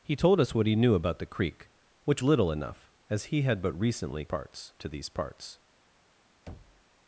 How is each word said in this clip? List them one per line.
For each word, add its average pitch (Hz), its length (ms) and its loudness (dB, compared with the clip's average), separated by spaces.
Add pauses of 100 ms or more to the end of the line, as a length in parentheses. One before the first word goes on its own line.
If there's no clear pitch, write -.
He 151 120 -2
told 180 240 4
us 131 160 0
what 110 120 4
he 110 80 4
knew 113 200 6
about 85 240 0
the 87 60 -6
creek, - 440 -4 (360)
which 147 180 0
little 123 280 4
enough, 76 400 -8 (180)
as 104 160 -4
he 151 180 0
had 117 180 0
but 87 180 -2
recently 78 460 -4
parts - 540 -10
to - 100 -10
these 73 220 -10
parts. - 480 -10 (1500)